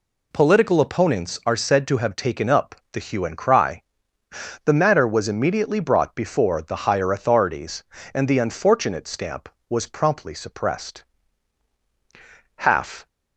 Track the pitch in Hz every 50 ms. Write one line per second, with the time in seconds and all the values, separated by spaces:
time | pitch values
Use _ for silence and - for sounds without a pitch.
0 | _ _ _ _ _ _ - - 151 147 190 214 220 - 185 156 135 - - -
1 | 185 175 120 92 87 - - - _ 117 117 107 - - 143 139 139 - 143 117
2 | 117 110 95 - - 127 110 - 110 113 147 - - _ - _ _ _ - 110
3 | - - - 101 90 82 80 - - - 131 117 80 67 80 - _ _ _ _
4 | _ _ _ _ _ _ - - - - - - _ - 147 151 175 208 202 160
5 | 127 113 107 113 104 110 104 107 123 170 190 220 208 - 208 214 160 - 120 90
6 | 73 - _ - 110 - - 151 120 95 85 78 78 - 95 - - 113 101 98
7 | 92 92 98 95 - 120 120 117 101 90 80 71 76 80 - - _ _ - -
8 | - - - 135 139 131 139 127 117 113 - - - 190 226 226 - 117 92 78
9 | - - - - 98 82 69 64 _ - _ _ _ _ 117 117 - - - -
10 | 156 156 151 - - 98 - - - - _ - - 95 65 - - - _ -
11 | _ _ _ _ _ _ _ _ _ _ _ _ _ _ _ _ _ _ _ _
12 | _ _ _ - - - - _ _ _ _ - - 143 101 67 - - - -
13 | - _ _ _ _ _ _